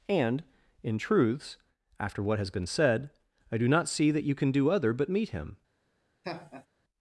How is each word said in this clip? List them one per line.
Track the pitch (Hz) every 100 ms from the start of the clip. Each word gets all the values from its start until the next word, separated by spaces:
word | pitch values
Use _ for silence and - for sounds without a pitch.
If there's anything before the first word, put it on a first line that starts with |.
| -
And, | 196 117 135 - _ _ _
in | 120 110
truths, | - 214 113 135 - - _ _ _ _
after | 104 -
what | 101 107
has | 95
been | 104 90
said, | - 147 110 139 _ _ _ _
I | 113
do | 123
not | 156 156
see | - 151
that | 151
you | 143
can | 139 139
do | 139 139
other | 196 113
but | 117 -
meet | 190 220
him." | 85 78 - _ _ _ _ _ _ 180 165 - 131 _ _ _ _